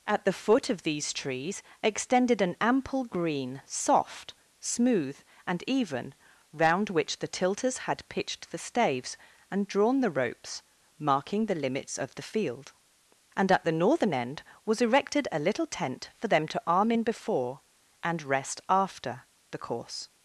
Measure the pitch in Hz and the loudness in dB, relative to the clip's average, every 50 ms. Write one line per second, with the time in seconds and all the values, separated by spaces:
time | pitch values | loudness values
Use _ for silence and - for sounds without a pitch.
0 | _ - 208 196 - 196 185 - - - 214 269 - - 226 170 - 165 151 147 | _ 0 -2 2 2 0 0 0 4 6 6 6 6 0 -4 -2 -2 -4 -2 -2
1 | - - - - - 143 127 127 135 175 208 - _ - - _ - 220 214 - | -4 -4 -6 -4 -4 -4 -4 -4 -4 -6 -8 -8 _ -18 -12 _ 0 0 0 0
2 | - _ 254 247 254 240 240 190 202 180 170 _ 208 226 262 269 262 - - 262 | 0 _ 4 4 6 4 4 4 4 0 2 _ 2 2 2 2 0 -2 -4 -4
3 | 254 233 - 180 170 165 151 139 131 123 131 135 - - - - - - 277 - | -4 -2 -2 -2 0 0 0 -2 -4 -6 -8 -10 -10 -8 -8 -4 2 4 4 4
4 | - - - - - - - _ _ _ _ _ - - - - 240 254 240 185 | 2 0 -10 -16 -16 -18 -20 _ _ _ _ _ -8 -6 0 2 2 2 2 2
5 | 143 131 139 - _ _ - - - - 180 170 - - 262 269 240 160 139 120 | 0 -2 -8 -12 _ _ -20 -12 -6 -4 -4 -4 -2 -2 -2 -2 0 -2 -4 -6
6 | - 135 - _ _ - - _ _ _ - 151 165 160 170 190 214 208 190 160 | -6 -8 -14 _ _ -20 -20 _ _ _ 0 4 6 6 6 4 2 0 0 0
7 | - - - _ - 156 - - 190 185 202 - - 254 254 - - - 143 - | 0 0 -4 _ -6 -8 -4 -2 0 0 0 0 -2 -2 -2 -2 -4 -4 -6 -6
8 | - _ - 190 - - - - - - - 165 - - _ 240 233 175 135 127 | -6 _ -6 -6 -4 -4 -8 -10 -12 -14 -12 -12 -12 -4 _ 2 2 2 0 -2
9 | 127 - - _ - - - _ _ _ 185 196 202 - - 196 208 226 262 277 | -6 -10 -14 _ -20 -20 -20 _ _ _ -2 -2 -2 0 2 2 4 4 4 2
10 | 254 202 139 139 127 117 - _ - - - - _ _ _ _ _ _ _ _ | 2 2 0 0 -2 -2 -4 _ -12 -12 -12 -12 _ _ _ _ _ _ _ _
11 | 151 147 135 139 - - 202 208 226 208 190 156 139 131 127 131 - - - - | 2 2 2 2 2 -2 -2 0 0 0 0 -2 0 -2 -2 -4 -6 -6 -6 -6
12 | 143 135 - - 131 - - - 208 139 117 135 135 - _ _ _ _ _ _ | -6 -6 -8 -12 -12 -4 -4 -2 -2 -2 -4 -8 -14 -20 _ _ _ _ _ _
13 | _ _ _ _ _ _ _ - 196 190 185 - - 165 165 160 170 214 320 330 | _ _ _ _ _ _ _ 0 4 4 4 4 4 0 2 4 4 4 4 4
14 | - 208 151 127 120 120 147 - - - - - _ - 226 - 240 220 226 285 | 2 0 0 -2 -2 -4 -8 -12 -14 -18 -20 -10 _ -2 0 2 2 4 4 2
15 | - - - 294 254 - - 151 147 180 214 - 330 - - - 175 131 127 - | 2 2 -2 -2 -2 0 -4 0 0 0 0 0 -4 -4 -4 -4 -4 -4 -4 -8
16 | - - _ _ - 208 185 156 156 156 - - _ - 170 185 214 233 233 233 | -12 -18 _ _ 0 2 2 2 2 0 -6 -4 _ 2 2 4 4 4 2 2
17 | 220 196 - - - - 202 147 123 123 131 143 _ _ _ _ _ _ _ _ | 0 -2 -4 -4 -4 -2 -2 -2 -2 -4 -6 -10 _ _ _ _ _ _ _ _
18 | - 170 170 165 147 135 139 135 139 - - - _ - 185 190 196 180 - - | -4 -4 -4 -4 -2 -2 -2 -2 -2 -6 -12 -12 _ 2 2 2 2 0 -4 -8
19 | - 127 117 131 - _ _ _ _ _ - - - - 127 117 - - - - | -8 -8 -8 -8 -14 _ _ _ _ _ -12 -12 -8 -6 -6 -8 -6 -10 -12 -14
20 | - _ _ _ | -14 _ _ _